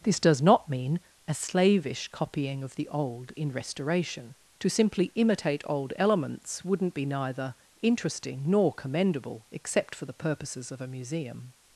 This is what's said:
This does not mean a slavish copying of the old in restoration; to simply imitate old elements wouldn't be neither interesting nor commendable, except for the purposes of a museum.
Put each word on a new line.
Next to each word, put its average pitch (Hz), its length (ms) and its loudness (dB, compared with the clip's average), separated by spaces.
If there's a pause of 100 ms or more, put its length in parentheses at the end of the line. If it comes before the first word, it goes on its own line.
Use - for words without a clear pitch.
This 196 160 2
does 151 220 6
not 185 280 8
mean 135 300 -2 (280)
a 156 60 -2
slavish 185 720 2
copying 135 560 -4
of 131 120 -10
the 151 120 -4
old 127 480 -4
in 147 160 -2
restoration; 139 840 -4 (240)
to 196 100 0
simply 202 460 2
imitate 196 500 2
old 139 300 -2
elements 180 720 0
wouldn't 180 280 0
be 139 120 -4
neither 135 500 -4 (260)
interesting 156 640 -2
nor 185 280 4
commendable, 135 760 -2
except - 420 -2
for - 120 -12
the - 80 -12
purposes 143 580 -6
of 127 100 -12
a 131 60 -8
museum. 127 680 -8 (220)